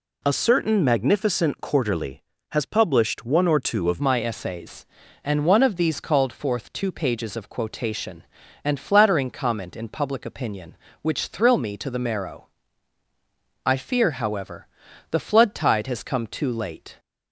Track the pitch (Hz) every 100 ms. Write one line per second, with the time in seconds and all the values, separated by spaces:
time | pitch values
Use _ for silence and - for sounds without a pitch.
0 | _ _ 143 135 - 262 - 214 139 117
1 | 117 196 214 - 156 - - 143 107 87
2 | 71 65 _ _ _ 151 139 220 202 131
3 | 113 - 117 156 185 151 - 110 85 87
4 | 143 127 117 - 104 90 87 - - _
5 | - - 139 147 151 214 262 175 170 147
6 | - 147 135 - 143 123 - - 196 -
7 | 139 117 110 110 - - 110 - 117 107
8 | - 85 - _ - - 147 143 - 202
9 | 214 165 131 - 127 107 87 - 113 -
10 | 135 135 113 - 120 98 90 - - _
11 | 160 147 - - 233 220 113 101 139 123
12 | 123 107 87 78 _ _ _ _ _ _
13 | _ _ _ _ _ _ - 131 - 247
14 | 202 127 113 104 98 87 - _ - -
15 | _ 160 - 214 226 - 151 110 113 123
16 | - 131 113 - 135 113 95 80 - -
17 | _ _ _